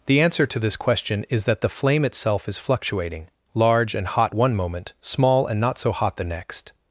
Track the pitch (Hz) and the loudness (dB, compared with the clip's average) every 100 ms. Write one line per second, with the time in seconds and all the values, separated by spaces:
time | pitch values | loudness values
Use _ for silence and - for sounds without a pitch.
0 | - 139 165 - 139 117 110 - - 120 | 4 4 4 2 0 0 -2 0 0 0
1 | - 104 107 113 113 110 107 - 135 147 | 0 -4 -2 -2 0 0 -2 0 0 2
2 | 135 - 120 101 - 98 - 127 - 101 | 0 0 0 -2 -2 -6 -2 -2 -2 -4
3 | 85 82 82 _ _ 113 113 117 113 110 | -4 -8 -14 _ _ 2 4 4 0 -4
4 | 92 - 113 107 127 107 87 87 - _ | -2 0 0 2 2 2 -2 -6 -12 _
5 | - - 131 131 135 107 117 - 120 101 | -6 2 4 4 2 0 -2 0 -2 0
6 | 104 - 87 82 - - - _ _ | -2 -2 -6 -6 -8 -12 -12 _ _